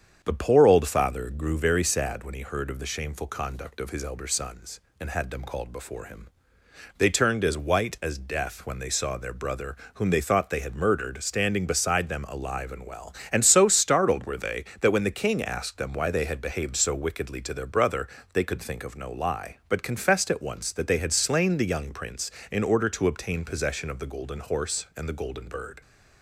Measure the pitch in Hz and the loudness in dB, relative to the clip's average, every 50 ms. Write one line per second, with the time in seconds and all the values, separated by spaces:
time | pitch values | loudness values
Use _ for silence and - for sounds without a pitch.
0 | _ _ _ _ _ - 76 - - - 120 143 147 110 92 85 73 69 - 73 | _ _ _ _ _ -4 -4 -2 2 6 10 10 12 12 10 10 6 4 2 2
1 | 69 65 62 64 62 62 69 73 78 78 80 76 78 82 85 87 87 - - 80 | 2 2 0 -4 -6 -6 -6 -4 -2 -2 0 2 2 4 4 4 2 2 0 0
2 | 69 65 58 60 - - 69 67 67 - 73 71 69 67 67 65 67 - - - | -2 -2 -4 -8 -10 -10 -10 -10 -10 -6 -6 -4 -4 -4 -6 -8 -6 -6 -6 -6
3 | 78 73 71 - 73 67 - - 73 69 65 62 - 71 - - - 62 - 73 | -6 -8 -6 -8 -8 -8 -6 -6 -6 -6 -6 -8 -12 -12 -8 -8 -8 -6 -4 -6
4 | 67 69 65 64 65 65 - - 69 62 60 60 - - - - _ _ _ _ | -6 -6 -8 -8 -4 -4 -2 -4 -4 -6 -10 -14 -16 -16 -16 -16 _ _ _ _
5 | - 76 - 82 71 64 69 65 65 - - 65 60 62 62 67 - - 62 58 | -8 -4 -4 -4 -4 -4 -6 -8 -8 -6 -6 -6 -6 -8 -10 -14 -10 -10 -10 -12
6 | 53 - 53 53 57 - _ _ _ _ _ _ _ _ - - - - _ - | -10 -12 -14 -16 -16 -20 _ _ _ _ _ _ _ _ -20 -20 -20 -20 _ 2
7 | 98 104 - - 127 113 117 113 95 82 76 76 73 78 90 95 110 117 - - | 4 4 6 4 4 4 4 4 2 2 2 0 2 4 4 4 4 0 -4 -6
8 | - 80 73 69 65 64 73 78 67 65 - - - - 65 64 65 65 - - | -6 -6 -6 -6 -8 -6 -4 -4 -4 -4 -8 -10 -10 -8 -8 -6 -4 -4 -2 -2
9 | - 69 65 62 62 64 60 64 69 67 65 64 67 69 67 - - - _ - | -2 -2 -4 -6 -6 -10 -8 -6 -4 -4 -4 -4 -6 -10 -10 -12 -18 -20 _ 0
10 | 110 95 87 78 73 - 98 98 - - 76 73 69 69 64 69 85 107 104 80 | 2 4 4 4 4 4 4 4 4 2 -4 -4 -4 -6 -2 2 4 4 4 2
11 | 65 65 67 73 - - - 107 101 104 101 101 90 82 - - - 87 87 90 | 0 -8 -8 -6 -6 -4 -2 0 0 2 2 0 0 2 0 0 2 2 2 0
12 | 92 78 78 71 71 - 69 69 65 65 65 65 65 64 65 64 62 64 60 55 | 0 -2 -4 -6 -6 -8 -8 -8 -6 -6 -6 -6 -6 -8 -10 -12 -12 -12 -12 -14
13 | - - - - - - - - - - - 185 196 208 202 - - - 143 160 | -14 -16 -16 -16 -8 -2 0 4 6 8 8 8 8 8 6 4 4 4 4 4
14 | 190 - 73 67 - 71 69 62 52 53 58 62 - - - - - 107 101 107 | 6 4 4 2 0 -6 -6 -6 -4 -6 -6 -6 -8 -12 -6 2 4 4 4 4
15 | 101 101 - - - 208 226 - - - 62 64 - - - - 67 65 69 69 | 2 0 -2 0 0 0 0 0 -2 -4 -6 -6 -6 -8 -6 -6 -6 -4 -2 -2
16 | 76 87 87 82 73 71 76 67 65 69 - 87 78 69 64 - - - 71 69 | -2 0 0 0 0 -2 -4 -4 -6 -6 -4 -4 -4 -4 0 0 0 0 0 0
17 | 73 80 - - 78 67 67 65 67 - - 71 67 65 - 110 120 117 - 67 | -2 -4 -2 -4 -6 -6 -6 -10 -8 -8 -8 -8 -8 0 2 4 4 4 2 -2
18 | 65 - - - - _ _ 92 92 - 76 67 - - 69 62 - 64 - 71 | -6 -6 -12 -20 -20 _ _ 0 0 0 -4 -6 -6 -8 -8 -8 -8 -10 -10 -10
19 | 65 62 60 65 78 90 71 53 50 - - _ _ _ 101 95 - - 120 - | -10 -8 -6 -2 -2 -2 -2 -4 -8 -12 -16 _ _ _ -2 -2 0 -6 -6 0
20 | - - 196 190 - - - - 73 69 58 58 - - - - - - 90 80 | 2 2 4 4 2 -2 -2 -4 -2 -8 -8 -6 -8 -6 -4 -4 0 2 2 2
21 | 90 85 - - - - 139 160 180 185 180 147 117 90 87 85 71 69 - - | 2 0 0 0 2 2 2 2 2 2 2 2 2 0 0 -2 -4 -8 -10 -10
22 | - 58 62 - - - - - - - - 104 107 - 110 110 113 113 - - | -10 -10 -8 -8 -10 -10 -10 -14 -12 -4 -2 0 2 4 4 4 4 0 0 2
23 | 95 90 80 - - - 87 82 82 - 78 71 76 73 71 - - 78 69 65 | 2 2 2 0 -6 -4 -4 -4 -4 -6 -4 -2 -2 -2 -2 -4 -6 -6 -6 -8
24 | 73 69 67 67 65 67 73 76 - - 82 73 73 - - - - - _ - | -8 -8 -8 -8 -8 -8 -10 -10 -6 -4 -4 -2 -2 -2 -4 -6 -6 -10 _ -8
25 | 80 78 78 71 69 65 65 - 60 60 - 65 62 - - - - _ _ _ | -8 -6 -6 -6 -6 -6 -8 -10 -10 -8 -8 -8 -8 -10 -14 -18 -20 _ _ _
26 | _ _ _ _ | _ _ _ _